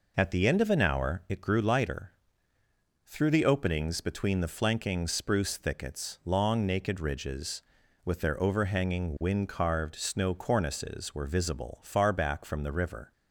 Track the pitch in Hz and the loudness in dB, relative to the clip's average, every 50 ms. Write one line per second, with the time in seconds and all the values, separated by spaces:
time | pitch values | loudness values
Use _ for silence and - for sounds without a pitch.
0 | _ _ _ - 95 90 - 90 92 117 165 202 226 208 208 156 101 78 67 67 | _ _ _ 0 0 2 2 2 4 4 4 4 4 2 4 4 4 4 2 2
1 | 65 67 82 92 - - 101 - - - 104 113 104 107 120 135 123 82 67 - | 0 0 -2 -4 -4 -6 -8 -4 0 2 2 2 4 2 2 2 0 -2 -4 -10
2 | - - _ _ _ _ _ _ _ _ _ _ _ _ _ _ _ _ _ _ | -12 -16 _ _ _ _ _ _ _ _ _ _ _ _ _ _ _ _ _ _
3 | _ - - - 151 156 151 160 - - 139 139 - 92 82 76 76 80 85 - | _ -20 -2 0 2 4 6 6 6 6 4 4 2 2 2 2 0 0 -4 -4
4 | - 87 - - - 101 98 92 87 82 - - 113 107 113 113 - 104 92 87 | -6 -6 -6 0 0 2 2 2 0 -2 -2 0 0 0 0 0 -2 -2 -2 -2
5 | 85 82 - - - - 104 98 98 - - - - 80 76 - - 64 - - | -2 -2 -4 -4 -2 0 0 0 0 -2 -4 -4 -4 -4 -4 -4 -8 -10 -8 -10
6 | - - - _ _ 85 90 95 101 107 113 117 104 95 92 95 - - 98 90 | -12 -12 -12 _ _ 0 2 2 2 2 2 2 2 0 0 0 -2 -4 -4 -2
7 | 78 76 69 67 - 69 67 69 71 - - - _ _ _ _ _ _ _ _ | -2 -4 -4 -4 -6 -8 -8 -6 -8 -8 -10 -10 _ _ _ _ _ _ _ _
8 | _ 90 87 - - 78 76 - 90 98 98 107 104 92 104 92 92 92 90 90 | _ -4 -2 0 0 -2 0 2 0 0 2 0 0 0 0 0 0 0 0 -2
9 | 90 85 73 - 82 90 101 101 101 95 - - 87 85 82 80 80 78 - - | -2 -4 -4 -2 -2 0 0 0 -2 -4 -2 -2 0 0 0 0 -2 -4 -6 -8
10 | - - - 101 95 92 90 90 - - 123 113 85 71 - - - - - - | -8 -6 -2 -2 0 -2 -2 -4 -2 0 2 2 2 0 -4 -6 -8 -8 -10 -10
11 | - - - 73 71 69 78 92 87 90 73 60 62 57 - - - - - 104 | -10 -10 -6 -6 -6 0 0 0 0 0 -4 -6 -8 -12 -14 -16 -18 -2 2 4
12 | 101 104 101 90 80 71 73 - - - - 76 73 73 71 85 90 80 - 57 | 4 4 4 2 0 0 -2 -4 -6 -8 -6 -4 -4 -2 -2 -2 -2 -2 -4 -12
13 | - _ _ _ _ _ | -16 _ _ _ _ _